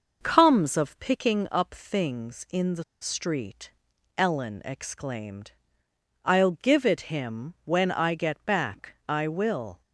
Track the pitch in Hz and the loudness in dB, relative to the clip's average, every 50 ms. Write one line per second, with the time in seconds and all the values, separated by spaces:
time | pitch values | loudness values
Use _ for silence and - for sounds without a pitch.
0 | _ _ _ _ - - - 320 330 320 269 214 160 139 - 165 147 - - _ | _ _ _ _ -8 4 6 8 8 8 8 6 4 2 0 -2 -2 -2 -6 _
1 | - - 262 _ - 240 214 208 196 - - 175 175 _ - - - - - 202 | -2 -2 -2 _ 2 0 0 0 -2 -2 0 -2 -2 _ -6 -20 -10 -4 -2 0
2 | 180 147 123 120 113 117 120 - - _ - 185 180 180 175 165 165 _ _ _ | 0 0 -2 -4 -6 -8 -10 -14 -14 _ -4 -2 0 0 -2 -4 -8 _ _ _
3 | - - - - - 185 156 139 110 98 - _ - - _ _ _ _ _ _ | -10 -8 -8 -6 -4 -2 -2 -2 -4 -8 -12 _ -20 -20 _ _ _ _ _ _
4 | _ _ _ - 190 180 160 139 127 113 104 95 - - 135 _ - - - - | _ _ _ 0 0 2 2 -2 -4 -6 -8 -10 -10 -10 -10 _ -12 -14 -12 -10
5 | - 135 123 110 107 104 98 101 104 - _ _ _ _ _ _ _ _ _ _ | -8 -6 -6 -6 -8 -10 -10 -12 -14 -16 _ _ _ _ _ _ _ _ _ _
6 | _ _ _ _ _ - 185 190 190 185 170 - - 254 294 311 262 226 175 - | _ _ _ _ _ 2 4 6 4 4 2 0 2 4 4 4 4 2 0 0
7 | - - 160 151 127 117 113 113 120 160 - _ _ 147 165 180 185 185 - - | -2 -6 -6 -4 -4 -6 -6 -8 -8 -10 -14 _ _ -2 0 0 2 0 0 0
8 | 165 165 170 156 170 156 147 _ _ - 208 175 147 110 104 - - - _ _ | 0 -2 -2 -2 -2 -4 -4 _ _ -2 0 0 0 -4 -6 -12 -18 -20 _ _
9 | _ - 151 151 156 156 160 180 208 226 202 139 113 101 87 _ _ _ | _ -4 -2 -2 -2 -2 -2 -2 -2 -2 -2 -4 -6 -8 -12 _ _ _